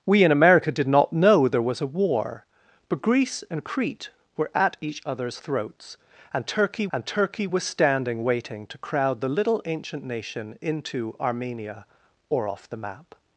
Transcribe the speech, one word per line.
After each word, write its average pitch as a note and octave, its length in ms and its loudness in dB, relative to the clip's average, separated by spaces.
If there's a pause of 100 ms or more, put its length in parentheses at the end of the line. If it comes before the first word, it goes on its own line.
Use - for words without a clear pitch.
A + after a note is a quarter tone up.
We G3+ 180 6
in E3 80 8
America D#3 400 6
did C3+ 160 0
not C#3 260 4
know E3+ 340 6
there A#2+ 140 2
was A#2+ 200 -2
a D3 60 -2
war. C3 580 -2 (440)
But D3+ 120 -2
Greece B3+ 480 0
and D#3 140 -6
Crete - 460 -6 (260)
were D#3 200 -4
at F#3+ 260 2
each D3+ 240 -8
other's B2 320 -6
throats, - 640 -6 (360)
and B2+ 140 -4
Turkey G3+ 440 -2
and B2 140 -6
Turkey G3+ 420 -2
was F3+ 180 -2
standing C3 600 0
waiting A#2 420 -2
to - 120 -18
crowd C3+ 420 -2
the C3 80 -2
little G#3 380 0
ancient D#3+ 380 -8
nation A2+ 560 -8
into C#3+ 600 -6
Armenia A#2+ 680 -6 (420)
or A#2+ 200 0
off G2 200 -8
the A#2 80 -8
map. G#2 380 -12 (220)